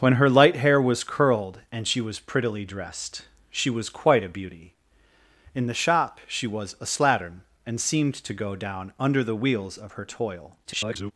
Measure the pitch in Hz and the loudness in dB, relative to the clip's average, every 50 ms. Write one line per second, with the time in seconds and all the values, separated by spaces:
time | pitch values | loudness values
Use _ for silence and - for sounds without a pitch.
0 | 131 127 127 120 143 139 123 135 143 165 175 123 127 147 143 143 131 127 120 - | 6 4 6 6 6 6 8 8 8 8 6 4 2 4 4 4 4 2 0 0
1 | - - - - 147 135 120 107 101 95 95 104 _ _ - 113 110 - - 127 | -2 -8 0 2 4 4 4 2 0 -6 -12 -16 _ _ -10 -6 -4 -2 -2 -2
2 | 113 110 101 - _ - - 135 120 113 107 104 101 90 98 98 87 85 - - | -4 -6 -8 -10 _ -4 -2 -2 -2 -2 -4 -6 -8 -8 -10 -10 -10 -10 -12 -12
3 | - - - - - - _ _ _ _ - - - 139 117 117 107 - - - | -12 -12 -14 -16 -18 -18 _ _ _ _ -6 -4 -2 -2 -2 -2 -6 -6 -12 0
4 | - 160 143 117 98 90 82 101 95 90 87 82 82 87 _ _ _ _ _ _ | 4 4 6 6 4 -2 -10 -10 -10 -10 -12 -18 -20 -20 _ _ _ _ _ _
5 | _ _ _ _ _ _ _ _ _ - _ 131 123 120 117 - - 165 170 165 | _ _ _ _ _ _ _ _ _ -10 _ -4 -2 -2 -2 0 2 2 4 2
6 | 143 - - - - - - - 131 113 101 107 104 95 - _ - - - - | 2 0 -6 -18 -14 -10 -8 -6 -6 -4 -4 -6 -8 -8 -12 _ -6 -6 0 2
7 | 147 139 123 104 90 85 87 90 - _ _ _ _ - 117 113 - - 160 156 | 4 4 4 2 -2 -8 -14 -18 -20 _ _ _ _ -8 -6 -4 -2 0 0 2
8 | 147 143 127 - - - 107 98 110 101 98 92 107 101 98 95 95 98 _ - | 2 0 -2 -4 -8 -10 -6 -4 -4 -6 -6 -6 -8 -8 -8 -8 -10 -12 _ -2
9 | 131 139 139 135 123 110 113 104 117 135 127 104 95 95 - - 107 101 - - | 0 2 2 2 0 0 -2 0 0 0 0 0 -4 -8 -12 -14 -16 -14 -12 -14
10 | 101 - - - 120 107 92 85 73 - - _ _ - - - - 110 117 98 | -14 -14 -6 -6 -4 -4 -4 -10 -14 -20 -20 _ _ -10 -8 -6 -4 -4 -6 -6
11 | 98 101 _ | -8 -10 _